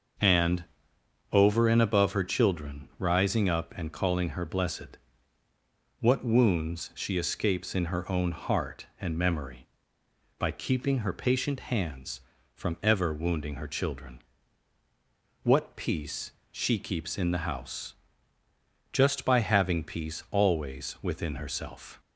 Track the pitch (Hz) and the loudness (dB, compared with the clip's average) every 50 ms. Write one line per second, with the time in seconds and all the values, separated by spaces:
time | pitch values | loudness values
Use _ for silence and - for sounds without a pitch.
0 | _ _ _ - 107 98 92 87 85 82 90 85 85 _ _ _ _ _ _ _ | _ _ _ 0 2 4 4 4 4 2 0 -2 -4 _ _ _ _ _ _ _
1 | _ _ _ _ _ _ - 101 101 104 104 113 117 113 113 117 117 104 110 101 | _ _ _ _ _ _ 6 6 6 6 6 4 2 4 4 4 4 4 4 2
2 | 98 92 - 101 92 - - - 120 101 90 78 76 73 71 71 69 - _ - | 2 4 2 -2 -2 -2 2 2 4 2 2 0 -6 -8 -8 -10 -12 -16 _ -4
3 | 95 87 87 92 98 95 - 113 104 92 85 82 82 - - - 87 78 - - | 0 2 2 2 2 2 2 2 2 2 2 0 -2 -4 -8 -8 -8 -8 -4 -2
4 | 104 92 90 90 90 82 71 87 87 82 - 92 90 85 - - 85 - - - | 0 0 2 2 0 -2 -2 -4 -6 -4 -2 -2 -2 -2 -2 -8 -12 -16 -16 -20
5 | _ _ _ _ _ _ _ _ _ _ _ _ _ _ _ _ _ _ _ _ | _ _ _ _ _ _ _ _ _ _ _ _ _ _ _ _ _ _ _ _
6 | 113 113 135 - - 120 110 127 123 107 90 80 80 80 85 85 - - - - | 4 4 4 4 2 2 4 6 6 6 4 2 0 -2 -4 -6 -8 -12 -10 -10
7 | - - 95 90 82 - - - - 107 95 90 - - - 95 87 82 90 87 | -4 -2 -2 -2 -2 -2 -4 -2 0 0 0 0 -4 -4 -2 -2 -2 0 -2 -4
8 | 87 - 95 90 90 87 80 - - - 110 87 71 69 - - - _ _ _ | -2 -2 0 0 0 0 -2 -4 -2 -2 0 0 0 -4 -10 -16 -20 _ _ _
9 | 98 87 80 80 90 90 85 76 69 65 67 65 67 _ _ _ _ _ _ _ | -4 -4 -2 0 0 0 0 -2 -4 -8 -12 -16 -20 _ _ _ _ _ _ _
10 | _ _ _ _ _ _ _ _ 90 82 78 - - - 131 127 - 143 135 127 | _ _ _ _ _ _ _ _ -4 -2 -2 -4 -2 -2 -2 0 0 -2 -2 0
11 | 101 98 - - - 123 131 127 - 147 139 - - - 127 107 90 80 69 65 | -2 -4 -4 0 0 0 0 0 -2 -4 -6 -6 -4 -2 -2 0 0 -2 -6 -10
12 | 65 - - - _ _ _ _ _ _ _ _ - 87 82 - - 110 110 95 | -12 -12 -14 -14 _ _ _ _ _ _ _ _ -4 -4 -4 0 2 2 4 4
13 | 90 80 78 76 82 87 85 78 76 78 73 69 78 76 - - 98 80 69 65 | 2 0 0 0 0 0 0 0 -2 -6 -6 -6 -8 -8 -4 -4 -2 -4 -4 -6
14 | 69 65 64 64 _ _ _ _ _ _ _ _ _ _ _ _ _ _ _ _ | -10 -14 -14 -16 _ _ _ _ _ _ _ _ _ _ _ _ _ _ _ _
15 | _ _ _ _ _ _ _ _ _ 117 127 156 - - _ - - - 98 78 | _ _ _ _ _ _ _ _ _ 4 4 4 4 -4 _ -8 -4 -2 -2 -2
16 | 73 - - - - - _ _ _ _ - - - - 120 98 - - 90 82 | -4 -6 -8 -10 -10 -12 _ _ _ _ -10 -6 -2 0 0 -2 -2 -4 -4 -4
17 | 78 - - - 92 87 87 85 80 80 69 64 67 - - - - - - _ | -4 -6 -4 -2 0 0 0 0 -2 -4 -6 -6 -8 -10 -12 -12 -12 -14 -16 _
18 | _ _ _ _ _ _ _ _ _ _ _ _ _ _ _ _ _ _ - - | _ _ _ _ _ _ _ _ _ _ _ _ _ _ _ _ _ _ 2 2
19 | 131 139 - - - - 127 123 113 - 110 101 92 90 87 82 80 - - 85 | 4 4 2 -2 0 2 2 2 4 4 2 2 4 2 0 0 -2 -4 -6 -6
20 | 80 80 82 - - _ - 101 104 98 87 78 76 67 65 67 67 - - - | -6 -6 -8 -10 -12 _ 2 4 4 4 4 2 -2 -6 -6 -8 -10 -12 -12 -6
21 | - 92 85 - 90 80 73 69 73 71 - - 76 - - - - - - - | -4 -4 -4 -2 -4 -4 -4 -4 -6 -6 -6 -8 -8 -10 -12 -14 -16 -20 -20 -20
22 | _ _ _ | _ _ _